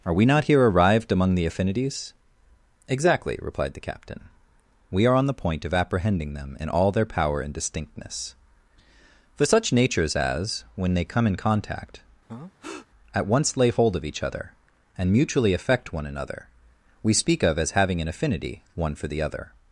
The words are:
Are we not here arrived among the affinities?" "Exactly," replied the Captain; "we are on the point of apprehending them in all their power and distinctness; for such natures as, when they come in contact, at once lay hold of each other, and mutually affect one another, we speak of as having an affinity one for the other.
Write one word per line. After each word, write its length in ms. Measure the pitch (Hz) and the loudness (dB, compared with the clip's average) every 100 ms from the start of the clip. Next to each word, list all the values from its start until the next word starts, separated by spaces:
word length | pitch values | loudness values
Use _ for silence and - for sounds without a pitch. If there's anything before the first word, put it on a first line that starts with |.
Are 100 | - | 4
we 120 | 85 | 6
not 200 | 120 151 | 8 6
here 220 | 147 143 123 | 6 6 8
arrived 440 | 90 90 110 - | 8 6 6 2
among 240 | 92 92 | 2 4
the 100 | 90 | 4
affinities?" 680 | 82 - 95 98 135 - - _ _ _ _ _ _ _ - | 0 0 -2 -2 -4 -6 -14 _ _ _ _ _ _ _ -6
"Exactly," 500 | 131 175 151 - 52 | 0 2 0 -2 -6
replied 340 | 78 - 71 | -8 -6 -6
the 40 | - | -6
Captain; 500 | - - - - - _ _ _ _ _ _ | -12 -12 -14 -18 -18 _ _ _ _ _ _
"we 160 | 92 | 2
are 80 | 117 | 4
on 140 | 131 139 | 4 2
the 60 | |
point 300 | 131 87 78 | -2 -4 -4
of 100 | 85 | -2
apprehending 580 | 90 90 92 107 92 73 | -2 0 -2 0 -2 -4
them 240 | 71 69 69 | -10 -14 -10
in 100 | 78 | -4
all 220 | 85 98 | 0 2
their 140 | 104 | 0
power 340 | 107 - 78 73 | -2 -2 -2 -2
and 140 | 71 | -6
distinctness; 800 | - - 82 73 - - - - _ _ _ _ _ _ _ _ _ _ | -8 -8 -10 -12 -16 -16 -14 -14 _ _ _ _ _ _ _ _ _ _
for 100 | - | -2
such 260 | 147 226 - | 2 2 2
natures 440 | 123 127 - 78 | 2 2 0 -2
as, 480 | - 67 67 107 - - | -2 -2 -4 -6 -8 -12
when 200 | - 92 | -6 -2
they 100 | 90 | -2
come 220 | 82 120 113 | -2 -2 -2
in 80 | |
contact, 680 | 90 110 107 - - - - _ _ _ 117 180 _ - - _ _ _ | -2 -2 -2 -4 -12 -14 -20 _ _ _ -18 -18 _ -16 -16 _ _ _
at 120 | 98 95 | -6 0
once 300 | 127 151 131 | 0 0 0
lay 140 | 123 | 0
hold 260 | 120 117 87 | 2 0 0
of 80 | |
each 180 | 73 - | -8 -8
other, 320 | 67 - - _ _ _ _ - | -8 -8 -14 _ _ _ _ -4
and 160 | 92 | 0
mutually 400 | 107 165 143 110 | 2 2 0 0
affect 400 | 87 - 127 - | 0 0 -2 -2
one 140 | 82 71 | -10 -8
another, 420 | 69 67 - - _ _ _ _ _ | -10 -10 -12 -18 _ _ _ _ _
we 100 | 110 | -2
speak 300 | 107 - 170 | 0 0 0
of 160 | 90 78 | 0 0
as 140 | 76 | -2
having 280 | 98 95 87 | 0 0 0
an 80 | 80 | -4
affinity 540 | - 156 80 67 - _ | -4 -4 -4 -6 -12 _
one 200 | - 80 | -6 -6
for 140 | 73 76 | -4 -8
the 140 | 73 | -6
other. 320 | 76 62 - _ _ | -6 -8 -14 _ _